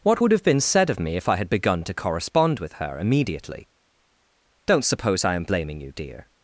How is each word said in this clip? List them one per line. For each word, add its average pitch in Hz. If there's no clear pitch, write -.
What 226
would 233
have 220
been 139
said 190
of 135
me 82
if -
I 101
had 92
begun 92
to 95
correspond 123
with 80
her 71
immediately? 101
Don't 160
suppose 101
I 90
am 87
blaming 78
you, 69
dear." 65